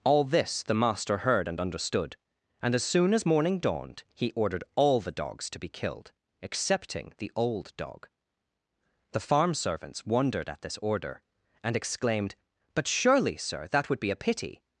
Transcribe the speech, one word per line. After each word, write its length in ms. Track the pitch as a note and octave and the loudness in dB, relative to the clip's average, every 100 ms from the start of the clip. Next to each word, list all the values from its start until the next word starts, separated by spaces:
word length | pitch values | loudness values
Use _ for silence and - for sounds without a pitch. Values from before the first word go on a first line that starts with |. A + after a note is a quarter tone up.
All 200 | B2+ D3 | 4 4
this 400 | C3+ D#3+ - - | 4 2 2 -6
the 100 | - | 0
master 460 | A2 A#2 G2 - G2+ | 4 4 2 0 0
heard 280 | A#2 A2+ E2+ | 4 2 2
and 120 | E2+ | -2
understood, 560 | F2+ E2+ - G#2 D2 - _ _ _ _ | -4 -4 -2 -2 -2 -10 _ _ _ _
and 120 | A#2+ | 0
as 100 | A#2+ | 0
soon 300 | - F3+ F3+ | 2 4 4
as 120 | A3 | 4
morning 340 | E3+ D#3 D#3+ F#3+ | 4 4 4 0
dawned 440 | B2 D2+ C2 - _ | 0 -2 -8 -16 _
he 180 | - A#2+ | -4 -4
ordered 320 | - G#2 F2 - | 0 0 -2 -4
all 240 | - C#3+ B2 | 2 4 4
the 120 | F2+ | 0
dogs 380 | D#2+ D2 G1+ - | -6 -6 -8 -12
to 80 | - | -10
be 100 | F2 | -12
killed 420 | - F2+ A1+ - _ _ _ | -6 -6 -6 -14 _ _ _
excepting 720 | - - - F#3+ - - - - | -10 -6 -2 -2 -2 -10 -10 -10
the 140 | G#2 | -6
old 360 | - A#2+ G#2+ - - | -2 -2 -2 -8 -10
dog. 300 | C#2 - - _ _ _ _ _ _ _ _ _ _ | -10 -12 -20 _ _ _ _ _ _ _ _ _ _
The 80 | - | -8
farm 340 | - D3 F3 | 2 4 4
servants 520 | D#3 - D#2+ D2+ - | 0 -2 -4 -8 -12
wondered 440 | - A#2 C3+ G#2 D#2+ | 0 2 2 0 -6
at 120 | D2 | -8
this 160 | E2 - | -10 -4
order, 420 | G#2+ G#2 D#2 C2 _ _ _ _ | -2 -2 -4 -10 _ _ _ _
and 120 | A2+ | -4
exclaimed: 600 | A2+ - - A#2+ A2 G2 - _ _ _ | -4 -4 -2 0 0 -2 -6 _ _ _
"But 140 | - C#3+ | -4 -2
surely, 500 | - B3 C4+ C#3 D#2 | 2 4 4 2 -2
sir, 300 | - C#2+ D#2+ | -8 -8 0
that 220 | C#3+ - | 0 2
would 100 | C3+ | 0
be 100 | G2+ | 0
a 60 | |
pity?" 460 | F#2+ - A#3 - - _ _ | 0 -2 -2 -6 -12 _ _